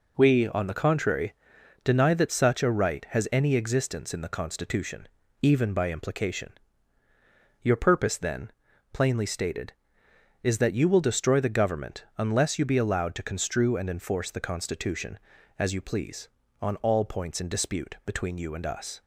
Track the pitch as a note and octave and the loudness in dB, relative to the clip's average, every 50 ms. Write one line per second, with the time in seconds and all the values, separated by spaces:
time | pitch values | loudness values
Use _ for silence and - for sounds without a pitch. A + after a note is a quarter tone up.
0 | _ _ _ - C3+ C3+ C3 B2 A2+ G#2+ - G#2 G2+ F#2+ G2 - - D3+ D#3+ D3+ | _ _ _ 6 6 8 8 6 2 2 0 -2 -2 -2 -4 2 2 2 2 4
1 | - G#2+ D#2 C#2 D#2+ G2+ _ _ _ _ - - - - _ _ _ - B2 B2+ | 2 0 0 0 -2 -6 _ _ _ _ -20 -20 -20 -20 _ _ _ 2 4 4
2 | C3 D#3 E3+ E3 D#3+ - - - C3+ B2 A#2+ - C#3+ B2 A2+ G#2 G2 F2+ D2 C#2 | 4 4 4 2 2 0 2 4 4 4 4 4 0 2 2 2 2 2 0 -2
3 | - - - A2+ G#2 - A#2+ C3 C#3 D3 C3+ B2 A2 A2+ A#2+ B2 - - - D#2 | -10 -2 -2 -2 0 2 0 2 2 4 2 2 0 0 -2 -2 -2 -2 -8 -8
4 | - - - E2+ D#2+ E2+ - - E2+ D#2+ - - E2+ - - G#2 F2+ - - A1 | -8 -8 -8 -8 -6 -6 -6 -6 -6 -6 -6 -10 -6 -2 -2 -4 -2 -4 -10 -12
5 | - - _ _ _ _ _ _ - C#3+ D3 B2+ B2 G#2 G2 F#2 F2+ F2 E2 D#2 | -14 -20 _ _ _ _ _ _ 4 4 4 4 2 0 0 0 0 0 -2 -4
6 | - - - - A2 F#2 - - - - - _ _ _ _ _ _ _ _ _ | -6 -8 -4 -4 -4 -4 -4 -6 -10 -12 -16 _ _ _ _ _ _ _ _ _
7 | _ _ _ _ _ _ _ _ _ _ _ _ _ B2 A#2+ A2+ - F3+ F3+ - | _ _ _ _ _ _ _ _ _ _ _ _ _ 0 2 4 4 4 4 4
8 | - F#2+ - - F2 E2+ C#2 B1+ - - _ _ _ _ _ _ _ _ - - | 2 -2 -2 -2 -4 -6 -6 -6 -10 -14 _ _ _ _ _ _ _ _ -2 0
9 | C3+ C3 B2 A2+ G#2+ - - - G2+ F2 - - B1+ - _ _ _ _ _ _ | 2 2 2 0 -2 -4 -4 -4 -4 -4 -4 -6 -10 -12 _ _ _ _ _ _
10 | _ _ _ _ _ _ _ _ - B2 A#2 G#2+ B2 A2 F2+ A#2 D3 F3+ G3 F#3 | _ _ _ _ _ _ _ _ -2 -2 2 2 2 0 2 2 2 4 4 4
11 | D#3+ - - - - B2+ C3 C#3 C3 B2 G#2+ A#2 G#2 F#2 F2 D2+ C2+ A1 - - | 2 2 -2 2 2 4 4 4 2 2 2 2 2 2 0 -4 -6 -10 -12 -16
12 | - _ _ - A2+ A2 A2 A#2+ D3 D#3 - - D3 C3 C3+ B2+ A#2 G#2+ G2 F2+ | -20 _ _ -4 -2 0 2 2 2 2 0 -2 0 2 2 2 2 2 2 0
13 | E2+ E2+ E2 - - - G2 F2+ - - - A#2+ A#2+ B2 A#2+ F2+ F#2+ F#2 F2 F2 | 0 -2 -4 -8 -8 -6 -6 -6 -6 -2 2 2 2 2 2 0 -2 -4 -6 -6
14 | - - G2+ F2+ E2+ - - - - - F2+ F2 - - E2 - - G#2 E2 - | -4 -4 -4 -2 -4 -6 -8 -8 -6 -6 -6 -6 -6 -8 -8 -4 -4 -4 -4 -4
15 | - A#1 - - _ _ - - _ _ _ - G2+ F#2+ F#2+ F#2+ - - - G#2 | -8 -10 -12 -14 _ _ -20 -20 _ _ _ -4 -2 -2 -2 -4 -4 -4 -4 -4
16 | C#2 G1+ - - - _ _ _ _ _ _ _ G2+ G2+ G2+ - - A2+ A2 A2 | -4 -6 -12 -16 -16 _ _ _ _ _ _ _ -4 -4 -4 0 0 2 2 2
17 | G#2+ - - G2+ F2+ E2 - - F2+ F2 G2+ G2+ - - G2+ E2+ C#2+ - - - | 0 -2 -4 -6 -6 -6 -6 -6 -6 -4 -4 -4 -4 -4 -4 -6 -6 -8 -14 -10
18 | _ - - - - F2+ F2 F2 E2 D#2+ D#2 E2 E2 D#2 - - - - - - | _ -10 -6 -6 -6 -6 -6 -6 -6 -8 -8 -6 -6 -8 -8 -8 -12 -14 -16 -14
19 | _ | _